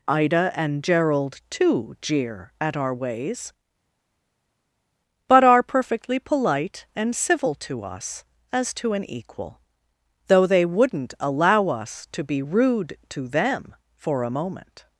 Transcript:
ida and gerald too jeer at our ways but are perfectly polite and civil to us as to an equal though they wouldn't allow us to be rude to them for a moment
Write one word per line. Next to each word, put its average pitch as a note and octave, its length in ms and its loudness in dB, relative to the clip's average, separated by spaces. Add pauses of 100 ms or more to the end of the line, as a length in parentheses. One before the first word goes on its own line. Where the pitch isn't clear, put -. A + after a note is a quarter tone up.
ida D#3 480 2
and D3 280 -4
gerald D3+ 640 0
too A3+ 520 0
jeer A#2 580 -4
at D#3 160 -2
our C3+ 180 -2
ways B2+ 600 -8 (1700)
but C4 160 8
are B3 180 8
perfectly B3+ 580 -2
polite F#3 680 -2 (100)
and A3+ 180 -2
civil G3+ 420 -2
to A#2+ 280 -10
us - 400 -12 (280)
as B3+ 220 -4
to A3+ 200 -4
an G3 100 -4
equal - 560 -12 (680)
though F#3 180 6
they F3+ 200 4
wouldn't F3 540 0
allow F3 480 2
us A2+ 440 -8
to E3+ 120 -8
be C#3 180 -4
rude G3+ 560 0 (140)
to C3 180 -8
them E3 460 -2 (220)
for C3 280 -4
a A#2+ 60 -4
moment D3+ 560 -8 (140)